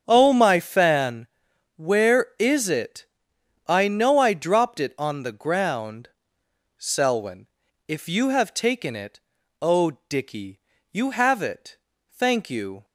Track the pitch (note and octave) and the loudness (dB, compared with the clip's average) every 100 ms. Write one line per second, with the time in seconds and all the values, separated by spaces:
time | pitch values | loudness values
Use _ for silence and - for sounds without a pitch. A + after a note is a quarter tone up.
0 | - A#3+ C4+ B3+ A3 F3 - F#3+ F3 D3 | 4 6 6 6 4 4 0 2 4 4
1 | C3 A#2 A2+ _ _ _ _ _ D#3+ G3+ | 0 -6 -16 _ _ _ _ _ -2 2
2 | A3 B3 A#3+ _ A#3 D4 G#3 C3+ - - | 4 2 0 _ 0 0 0 -4 -4 -14
3 | _ _ _ _ _ _ - F3+ G3+ G#3 | _ _ _ _ _ _ -2 0 0 0
4 | A#3+ C#4+ B3 F3 D#3+ G#3+ A#3+ - C3 - | 2 4 2 0 0 2 2 -2 -6 -4
5 | D3+ C#3+ B2 G#2 D3+ F3+ F#3 B2 A2 A2 | -6 -4 -8 -8 -4 -2 -2 -4 -8 -14
6 | A#2+ _ _ _ _ _ _ _ - - | -20 _ _ _ _ _ _ _ -8 0
7 | C#3 A#2 G2+ F#2 - _ _ _ - D3+ | 0 0 -6 -14 -20 _ _ _ -10 -10
8 | - F#3 C4 C4+ G#3+ - A#3 B3+ D3+ A2+ | -4 -2 0 0 -2 -2 -4 -4 -8 -8
9 | G2+ _ _ _ _ _ D#3+ F3 E3+ C3+ | -12 _ _ _ _ _ 0 2 2 -4
10 | _ C#3 C3 G#2+ G2 G2 _ _ _ F#3 | _ -6 -6 -12 -14 -18 _ _ _ -6
11 | C4+ A#3+ B3 B3 C3 - - _ _ _ | -4 0 0 0 -4 -8 -16 _ _ _
12 | _ - B3+ A#3+ - A#2+ G2 G2 _ | _ -4 0 0 -4 -8 -8 -12 _